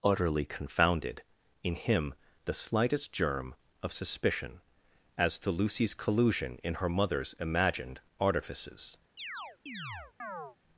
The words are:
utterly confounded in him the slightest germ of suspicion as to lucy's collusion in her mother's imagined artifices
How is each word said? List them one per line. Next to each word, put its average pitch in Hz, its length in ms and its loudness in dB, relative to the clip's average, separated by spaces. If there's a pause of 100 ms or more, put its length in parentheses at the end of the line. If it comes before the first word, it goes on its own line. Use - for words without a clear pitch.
utterly 87 420 4
confounded 80 760 0 (420)
in 85 120 0
him 82 380 0 (320)
the 80 80 -2
slightest 120 580 0
germ 67 420 -2 (300)
of 92 100 -2
suspicion - 640 -2 (580)
as 85 220 2
to 101 120 0
lucy's 104 420 2
collusion 104 720 2
in 87 120 0
her 90 140 0
mother's 87 480 0
imagined 82 640 0 (200)
artifices 80 760 0 (1800)